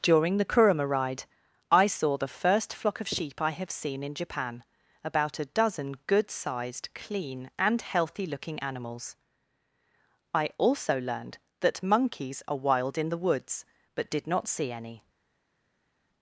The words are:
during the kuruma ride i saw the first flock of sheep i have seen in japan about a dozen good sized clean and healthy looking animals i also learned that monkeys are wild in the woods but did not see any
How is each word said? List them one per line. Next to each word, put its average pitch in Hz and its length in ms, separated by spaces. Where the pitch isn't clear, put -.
during 165 360
the 202 120
kuruma 170 400
ride 131 360
i 185 160
saw 147 320
the 139 100
first - 460
flock - 280
of 196 60
sheep - 320
i 156 120
have 180 180
seen 139 320
in 143 140
japan 127 480
about 151 340
a 151 80
dozen 151 480
good 208 240
sized 123 640
clean 131 640
and 220 240
healthy 175 420
looking 151 360
animals 123 540
i 156 240
also 185 420
learned 123 380
that - 240
monkeys 196 640
are 147 100
wild 131 400
in 160 120
the 170 120
woods 156 420
but - 140
did 151 140
not 175 220
see 135 240
any 117 320